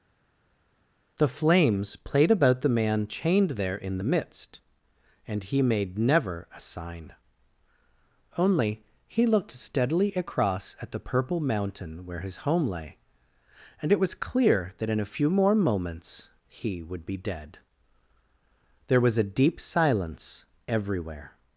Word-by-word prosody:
The 150 - +4
flames 145 - +3
played 145 +3 +2
about 130 - +5
the 145 - +2
man 110 -3 +1
chained 180 - +2
there 95 -2 -2
in 95 -1 -5
the 95 - -4
midst, - - -3 0.7
and 105 -2 -4
he 135 +9 0
made 105 -6 0
never 115 - +1
a - - -14
sign; 85 -2 -8 1.3
only 120 - +2 0.2
he 235 +2 +2
looked 215 -5 +2
steadily 155 +10 0
across 100 - -2
at - - -10
the - - -5
purple 130 +7 -1
mountain 100 - -4
where 85 -2 -8
his 95 +8 -7
home 165 -2 +3
lay, 80 - -7 0.9
and 150 - +2
it 205 - +6
was 190 -2 +1
clear 100 - +2
that 110 - -3
in 110 -1 +1
a 105 -1 -4
few 145 0 +1
more 195 +3 +4
moments 90 - -1 0.2
he 100 -7 -6
would 85 0 -10
be 95 +1 -6
dead. 80 -7 -8 1.3
There 125 -1 +5
was 120 -2 +3
a 100 -3 +1
deep 135 - +2
silence 110 - 0 0.2
everywhere. 90 - -4
110 Hz, 140 wpm, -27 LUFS, 95-155 Hz, 1.3 s, it